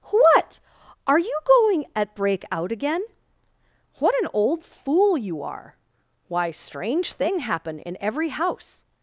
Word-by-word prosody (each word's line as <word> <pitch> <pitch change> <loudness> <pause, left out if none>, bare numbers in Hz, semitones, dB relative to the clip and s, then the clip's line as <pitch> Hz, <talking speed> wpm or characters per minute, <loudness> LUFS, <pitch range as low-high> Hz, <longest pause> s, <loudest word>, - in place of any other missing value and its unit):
"What! 435 +4 +6 0.5
Are 280 +3 +6
you 340 -2 -2
going 435 - +5
at 210 -1 -2
break 200 -2 -1
out 165 +4 -3
again? 290 - -1 0.9
What - - +2
an 365 - -2
old 280 +11 +1
fool 355 +5 +2
you 180 - -6
are! - - -11 0.5
Why, 175 -1 -1
strange 245 - -2
thing 345 +7 -1
happen 165 - -4
in 175 +3 -10
every 290 +11 -2
house. 335 +5 -3
275 Hz, 140 wpm, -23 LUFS, -, 0.9 s, What